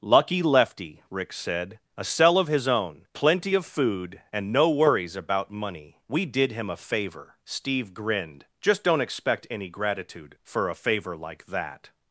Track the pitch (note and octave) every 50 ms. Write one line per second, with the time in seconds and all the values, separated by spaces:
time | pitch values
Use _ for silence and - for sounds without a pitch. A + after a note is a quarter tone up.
0 | - G2+ A#2 C3+ C#3 - F3 F3+ E3+ D#3+ C3+ C3 A#2 - - - F#2 D#2 D2+ -
1 | _ _ F#2+ F#2+ F#2 - - - - G2 F2 F2 F2+ F#2+ - - _ _ _ -
2 | F#2+ - - - D#3+ E3+ F3 F#3+ F3+ D3+ D3+ C#3+ A#2+ C3 B2+ A2 F#2+ E2+ D2+ D2+
3 | - _ _ - C#3+ D3+ F3 F#3 - G3 F#3+ F#3+ F3 - - D3+ C3+ A#2 G2+ F#2
4 | F2+ F2 F2 - _ _ - G#2 G2 G2+ A2+ C3+ D#3 E3+ D3+ C#3 D#3 D3+ B2+ G2+
5 | F2+ E2 E2+ F#2+ F2 - G2 G2 G2 _ G#2 G#2 G#2 G2+ F2+ D#2 D2+ D2+ _ _
6 | _ - B2 E3+ G3 C#3 G#2 C3 C3+ C3 A2 A2+ A2 F#2+ F2 - - - A#2 G#2+
7 | G2+ F#2 D#2+ D2+ - - _ _ _ - - - _ C#3 C3+ C3 A#2+ G2 F2+ G#2
8 | G#2+ A2 G#2+ G2+ F2 D#2 D2 C#2 - _ _ _ - G3 G#3 F3+ - F3+ E3 D3
9 | B2+ - - - _ C3+ A2+ - - - A#2 G#2 G2 F2+ E2+ G2+ G#2 G#2 G2+ F#2+
10 | F2+ - - F2 D2+ C#2+ - _ _ - - A#2 G2+ F2+ E2 - - B2 A2 G#2
11 | E2+ F2+ F2 D#2 D#2+ D#2+ E2 - - - F#2 F#2 D#2+ D2 C#2+ - - - _ _
12 | _ _